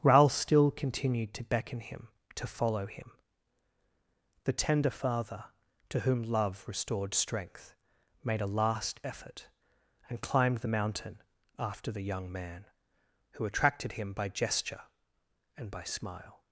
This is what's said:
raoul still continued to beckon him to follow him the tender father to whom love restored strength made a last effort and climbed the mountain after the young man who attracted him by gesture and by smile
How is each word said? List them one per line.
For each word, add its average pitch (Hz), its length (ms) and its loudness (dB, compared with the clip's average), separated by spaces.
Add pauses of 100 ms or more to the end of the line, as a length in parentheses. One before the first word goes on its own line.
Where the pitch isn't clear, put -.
raoul 139 260 10
still 147 420 6
continued 123 640 -2
to - 80 -8
beckon - 360 -2
him - 280 -12 (280)
to - 120 -6
follow 107 400 0
him - 240 -14 (1300)
the 131 80 2
tender 147 360 2
father 117 560 -2 (440)
to 113 120 0
whom 120 220 2
love 110 440 0
restored 98 460 -4
strength - 640 -4 (480)
made 110 180 0
a 101 60 0
last 107 560 0
effort - 460 -12 (600)
and 117 100 -8
climbed 123 400 2
the 120 80 -4
mountain 107 560 -2 (360)
after 113 340 -6
the 104 100 -6
young 95 300 -4
man 90 320 -8 (680)
who - 120 -6
attracted 120 500 0
him 98 200 -6
by 101 160 -2
gesture - 520 -4 (720)
and 113 160 -8
by 92 100 -8
smile - 680 -10